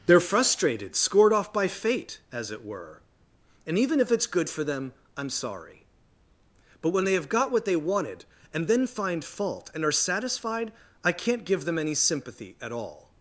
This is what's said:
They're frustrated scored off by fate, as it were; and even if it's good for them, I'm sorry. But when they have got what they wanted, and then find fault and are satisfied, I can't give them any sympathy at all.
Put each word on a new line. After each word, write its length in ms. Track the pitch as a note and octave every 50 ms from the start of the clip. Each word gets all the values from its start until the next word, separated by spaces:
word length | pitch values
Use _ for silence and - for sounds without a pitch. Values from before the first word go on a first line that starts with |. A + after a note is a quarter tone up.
| _
They're 140 | - F3
frustrated 760 | F3 F3 - G3 A3+ B3+ - - - F#3+ D3 A#2 G2 G2+ F#2 -
scored 380 | - - - - G3+ G#3+ G#3+
off 200 | A3 G#3 F#3+ -
by 140 | - G#3 G3
fate, 540 | F#3 - - - A3 C4 G#3+ - - - - _ _
as 200 | - A#2+ A2+ G2+
it 140 | G#2+ - A2
were; 380 | G#2 G#2 F#2 E2+ D#2 D#2 - _ _ _ _ _ _ _ _ _ _ _ _ _
and 100 | D#3+ E3
even 240 | G3 B3+ B3+ D#4+ C#4+
if 100 | B3 -
it's 160 | A#3+ A3 -
good 220 | - - F#3 D#3+ D3+
for 140 | - D#3
them, 300 | D3+ D3 C#3+ C3+ C3+ C3 B2 _ _ _ _
I'm 120 | D3+ C#3 C3+
sorry. 580 | - - - A#2 G2+ F2+ D#2 D2 D#2+ - _ _ _ _ _ _ _ _ _ _ _ _ _ _ _ _ _ _ - _
But 100 | - E3
when 140 | F#3 F#3+ F#3+
they 100 | F#3+ F#3+
have 160 | F3+ D3+ C#3+
got 220 | G#3+ A3+ C4+ -
what 140 | B3+ A3 -
they 100 | G3+ F3+
wanted, 500 | D#3+ D3 E3+ G3 G3+ D#3+ G#2+ F#2 F#2+ - _ _ _ - _ -
and 140 | D#3+ E3
then 200 | D#3 A3+ B3+ C4
find 380 | - - - G3+ F#3 F3 E3 -
fault 460 | - - - G3+ F#3 G#2+ F#2 - - -
and 100 | D#3+ D#3+
are 80 | D3+
satisfied, 800 | - - - F#3 F3+ G3+ A#3+ B3 - - - A3+ A3+ A3+ A#3 A3 - - - - _ _ -
I 80 | F3
can't 340 | F3 - - A3+ A#3+ A#3+ F#3
give 200 | D#3 F#3+ F3 C#3+
them 140 | E3+ E3 E3
any 160 | D#3 D#3 D3+
sympathy 640 | - - - E3+ C#3+ - B2+ A2+ - A2+ F#2 - _
at 100 | B2+ A#2
all. 440 | A#2 A#2 G#2+ F2 D2+ C#2+ - _ _ _